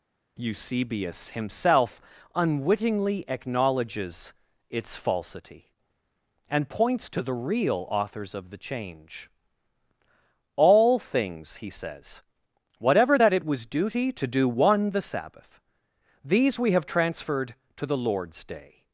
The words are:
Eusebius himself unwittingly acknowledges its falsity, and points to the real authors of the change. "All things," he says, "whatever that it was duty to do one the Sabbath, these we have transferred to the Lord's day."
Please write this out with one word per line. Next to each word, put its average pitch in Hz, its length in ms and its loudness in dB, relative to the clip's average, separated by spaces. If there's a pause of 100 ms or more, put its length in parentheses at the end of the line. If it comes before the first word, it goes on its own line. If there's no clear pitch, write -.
(380)
Eusebius 113 920 -4
himself 120 720 2 (340)
unwittingly 196 920 0
acknowledges 123 1040 -2 (360)
its - 260 -6
falsity, - 760 -6 (760)
and 147 220 -2
points 240 400 0
to 170 120 -4
the 127 120 -4
real 127 560 -2
authors 104 440 -4
of 92 160 -10
the 98 80 -14
change. 90 720 -12 (1300)
"All 214 440 8
things," 90 560 -4
he 107 140 -10
says, - 520 -10 (560)
"whatever 220 400 4
that 226 180 6
it 185 120 0
was 135 200 -2
duty 220 480 -2
to - 140 -4
do 131 220 2
one 190 420 4
the 135 100 -2
Sabbath, - 600 -12 (600)
these 226 360 2
we 233 140 2
have 180 120 2
transferred 151 680 -2 (220)
to 147 100 -6
the 139 100 -2
Lord's 98 460 -2
day." 73 380 -14 (120)